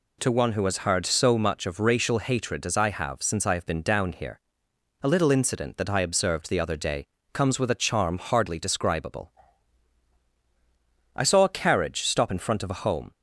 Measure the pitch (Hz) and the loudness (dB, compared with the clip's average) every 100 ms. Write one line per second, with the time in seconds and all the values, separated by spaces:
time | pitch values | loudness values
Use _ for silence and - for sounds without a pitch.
0 | _ _ 135 120 120 107 95 - 104 92 | _ _ 0 2 2 2 0 0 0 0
1 | 87 - 127 117 104 - 98 87 110 120 | 0 2 4 4 2 -2 -6 0 2 2
2 | - 117 - 123 - 76 90 110 107 92 | 0 -2 0 -4 -2 -6 -2 0 0 -2
3 | 73 67 - 107 104 87 - 82 80 104 | -6 -4 -4 -2 0 -2 -2 -2 0 0
4 | 92 - 65 53 _ _ _ _ _ _ | 0 -4 -10 -10 _ _ _ _ _ _
5 | 139 180 160 135 123 - 71 - 95 98 | 0 2 4 4 2 -4 -8 -6 -2 0
6 | 87 87 95 80 - 92 82 80 78 73 | 0 0 0 -2 -2 -2 -2 -4 -4 -6
7 | - _ _ - 139 131 123 120 - 110 | -8 _ _ 0 0 2 0 0 0 0
8 | 87 90 - 120 92 82 92 - 101 82 | 0 -2 0 0 0 -4 -4 -2 0 -2
9 | - - - _ _ _ _ _ _ _ | -4 -12 -14 _ _ _ _ _ _ _
10 | _ _ _ _ _ _ _ _ _ _ | _ _ _ _ _ _ _ _ _ _
11 | _ - 143 196 190 - 180 120 73 - | _ -2 4 6 4 2 2 2 2 -2
12 | - - 120 92 - 107 92 95 113 80 | -2 0 0 -2 -2 -2 -2 -2 -2 -2
13 | 50 _ | -6 _